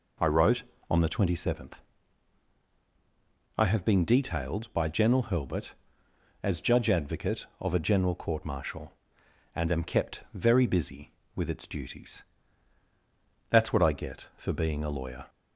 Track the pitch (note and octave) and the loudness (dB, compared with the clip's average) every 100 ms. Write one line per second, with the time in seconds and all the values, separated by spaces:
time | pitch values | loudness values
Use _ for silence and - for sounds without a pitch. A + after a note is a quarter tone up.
0 | _ _ E2 D#2 E2+ A#2+ - _ _ F2 | _ _ 2 6 4 2 -4 _ _ 2
1 | E2 - F2+ F2 F2+ D#2+ D2 - _ _ | 2 2 0 0 -2 -4 -10 -18 _ _
2 | _ _ _ _ _ _ _ _ _ _ | _ _ _ _ _ _ _ _ _ _
3 | _ _ _ _ _ - G#2 G#2 A2 G2 | _ _ _ _ _ 0 2 2 2 2
4 | E2+ B2+ C3+ D#2+ C2 F2+ - E2+ D#2+ D#2 | 4 2 2 -4 -4 -6 -4 -2 -2 2
5 | A2 B2+ - F2 C2 F2 - - _ _ | 2 2 0 -2 -2 -6 -8 -20 _ _
6 | _ _ _ _ G2 F#2+ - B2 A2+ F2+ | _ _ _ _ -2 -2 2 2 2 0
7 | C#2+ D#2+ F#2+ A2 - _ F#2 E2+ D#2+ G2+ | 0 -4 -4 -4 -10 _ -2 -2 2 2
8 | F#2 F2 - D#2 D2+ C#2 - D2+ D2+ _ | 2 -2 -4 -4 -4 -8 -8 -12 -14 _
9 | _ _ _ _ _ - E2+ E2 E2 A2 | _ _ _ _ _ -4 0 0 0 -2
10 | - - - F#2 A2+ B2 A#2+ F#2 D2+ C#2 | -2 -12 -14 -2 2 4 4 0 -2 -10
11 | D2+ _ _ - E2 E2 - D2+ C2 D#2+ | -18 _ _ -6 -4 -4 -8 -8 -10 -12
12 | - - _ _ _ _ _ _ _ _ | -14 -14 _ _ _ _ _ _ _ _
13 | _ _ _ _ _ A#2 - G#2 E2 D2+ | _ _ _ _ _ 2 4 2 2 2
14 | C#2+ C2 - _ - D#2 D#2+ D2+ D2+ C#2+ | -8 -10 -18 _ -6 -2 -2 -2 -4 -4
15 | B1+ B1+ - _ _ | -8 -12 -16 _ _